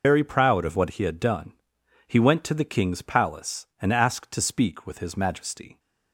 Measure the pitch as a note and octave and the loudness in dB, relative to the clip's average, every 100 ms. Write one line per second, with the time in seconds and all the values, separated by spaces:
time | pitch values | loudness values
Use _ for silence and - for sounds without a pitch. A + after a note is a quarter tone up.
0 | C#3 D3 C#3+ - C3 G2 E2 E2 F2+ - | 4 2 2 2 4 2 0 0 -2 0
1 | F#2 E2 A#2+ E2+ - _ _ _ _ _ | -4 -2 -2 -2 -8 _ _ _ _ _
2 | _ A#2+ A#2+ D#3+ - D#3 D3 - F#2 F2 | _ 4 4 4 -2 -4 -2 0 -2 -4
3 | - B2 F2 D#2 - - - _ G2+ A#2+ | -2 -2 -2 -6 -12 -12 -14 _ 0 2
4 | A#2+ - - - - - A2 - - - | 2 0 -8 -6 -4 0 -2 -2 -16 -10
5 | F2 G2+ F#2+ - - - - - _ _ | -10 -2 -4 -4 -12 -14 -16 -20 _ _
6 | _ | _